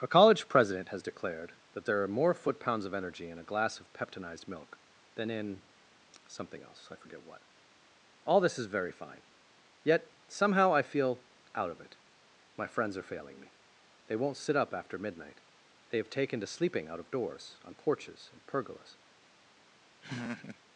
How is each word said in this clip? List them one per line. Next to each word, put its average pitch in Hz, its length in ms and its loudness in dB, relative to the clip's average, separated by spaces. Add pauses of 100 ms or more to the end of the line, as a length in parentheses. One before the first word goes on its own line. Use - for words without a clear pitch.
A 123 40 -4
college 196 400 8
president 98 420 4
has 95 140 -8
declared 85 500 -6 (200)
that 104 120 -8
there 104 160 2
are 98 60 0
more 135 260 2
foot - 260 -2
pounds 110 260 -2
of 92 80 -6
energy 87 360 -6
in 85 80 -12
a 82 60 -12
glass 107 360 0
of - 140 -20
peptonized - 540 -10
milk 80 320 -12 (340)
than 113 160 -6
in 107 320 -6 (640)
something - 360 -12
else, - 280 -20
I - 40 -14
forget - 260 -20
what. 76 220 -20 (840)
All 170 140 6
this 180 180 4
is 120 80 -4
very 92 260 -2
fine. 71 300 -16 (600)
Yet 160 280 2 (160)
somehow 190 460 4
I 147 80 6
feel 131 400 0 (320)
out 98 160 -2
of 80 100 -8
it. - 180 -20 (600)
My 110 80 -4
friends 104 320 -2
are 90 60 -6
failing 71 360 -12
me. 67 140 -20 (540)
They 110 80 -2
won't 131 220 -2
sit - 180 0
up 127 180 2
after 92 240 -8
midnight. 85 440 -8 (500)
They 117 60 0
have 110 120 -2
taken 135 300 -2
to 98 80 -4
sleeping 120 400 -2
out 82 120 -8
of - 120 -12
doors, 98 540 -6
on - 100 -16
porches - 560 -4
and - 160 -20
pergolas. - 520 -6 (1800)